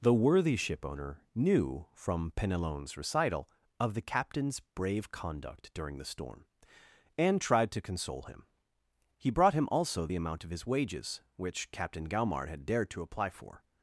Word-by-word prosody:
The 120 0 +9
worthy 150 +6 +7
shipowner 70 -7 -4 0.2
knew, 65 0 +3
from 85 -2 -2
Penelon's 85 - -2
recital, - - +1 0.3
of 120 -2 +1
the 115 - -2
captain's 140 +1 -1
brave 100 +3 -3
conduct 80 -6 -9
during 75 -3 -6
the 65 - -11
storm, - - -9 0.7
and 190 +4 +6
tried 115 -9 +5
to - - -3
console 90 -3 -5
him. - - -17 0.7
He - - +1
brought 180 +8 +8
him 150 -3 +2
also 100 - +2
the 90 - -3
amount 85 0 -3
of 85 - -12
his 85 -1 -6
wages, 135 +2 -1
which 90 -1 -5
Captain 80 -1 -5
Gaumard 90 -7 0
had 75 -4 -10
dared 110 -2 +1
to 85 - -6
apply 80 - -3
for. - - -18
95 Hz, 160 wpm, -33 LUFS, 80-120 Hz, 0.7 s, The